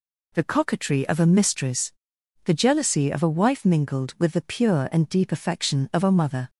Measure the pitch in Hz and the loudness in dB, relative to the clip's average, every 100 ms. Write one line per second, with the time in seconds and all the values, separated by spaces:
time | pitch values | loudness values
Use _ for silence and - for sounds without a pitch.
0 | _ _ _ - - 294 311 226 - 139 | _ _ _ -6 -2 -2 -2 -4 -2 -2
1 | - 156 170 190 196 - 135 127 - _ | 0 2 4 4 2 -2 -6 -4 -8 _
2 | _ _ _ _ - 160 240 302 - 156 | _ _ _ _ -4 2 2 2 0 0
3 | 139 143 165 156 220 277 190 160 143 135 | 0 0 -2 2 0 2 2 2 0 -4
4 | 131 - 170 170 - - 233 160 131 165 | -6 -2 -2 -2 -6 -2 2 2 0 0
5 | 156 185 185 160 - 170 - 139 135 175 | 0 0 -2 -4 -4 -4 -4 -2 -2 0
6 | 190 185 147 131 127 | 2 2 0 -4 -8